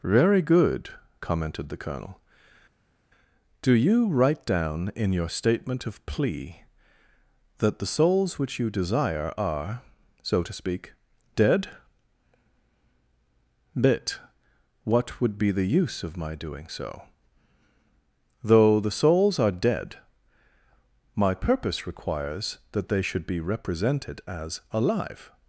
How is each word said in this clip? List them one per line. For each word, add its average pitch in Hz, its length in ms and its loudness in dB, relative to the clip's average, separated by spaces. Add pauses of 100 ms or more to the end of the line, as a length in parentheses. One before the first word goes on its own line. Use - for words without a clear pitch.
"Very 175 380 4
good," 151 480 4 (300)
commented 80 500 -4
the - 80 -8
Colonel. 71 420 -10 (1400)
"Do 127 120 4
you 202 360 4
write 139 360 2
down 85 500 -2
in 104 160 0
your 85 180 0
Statement - 580 -2
of - 180 -12
Plea 82 600 -6 (960)
that 107 200 0
the 98 80 -4
souls 185 500 2
which - 220 -4
you 120 100 0
desire 92 680 -2
are, 90 420 -4 (400)
'so 90 220 0
to 98 100 -8
speak, - 400 -6 (420)
dead.'" 139 420 2 (2000)
"Bit - 400 2 (640)
what 120 360 0
would 107 200 0
be 104 120 4
the 95 140 0
use 139 380 0
of 82 140 -8
my 80 180 -6
doing 76 340 -10
so? - 400 -12 (1300)
Though 110 360 6
the 104 120 -2
souls 175 480 2
are 110 120 2
dead, 92 460 -2 (1160)
my 98 180 2
purpose 160 540 -2
requires 80 720 -6 (140)
that 98 160 -4
they 98 120 2
should 90 240 -4
be 87 160 -2
represented 95 840 -4
as 80 340 -10 (100)
alive." 156 600 -2 (180)